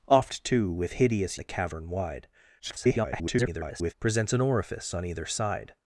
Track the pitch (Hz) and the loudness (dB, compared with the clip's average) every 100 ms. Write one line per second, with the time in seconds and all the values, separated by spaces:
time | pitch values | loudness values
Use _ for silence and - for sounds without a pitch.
0 | - 135 - - - 123 98 87 87 - | 8 6 6 -8 0 2 2 0 -4 2
1 | 127 107 90 - - - 87 80 82 90 | 2 4 -2 -6 -6 -4 -4 -6 -6 -6
2 | 87 67 - _ _ _ - - 123 113 | -4 -8 -16 _ _ _ -14 2 2 2
3 | 104 - 82 123 117 80 78 - 82 - | -2 -2 0 0 0 -2 -6 -4 -4 0
4 | 113 110 107 123 131 120 - - - 90 | 0 2 2 2 2 2 -2 -8 -6 -6
5 | 87 82 - - 107 90 - - _ | -4 -6 -6 -4 -2 -4 -8 -20 _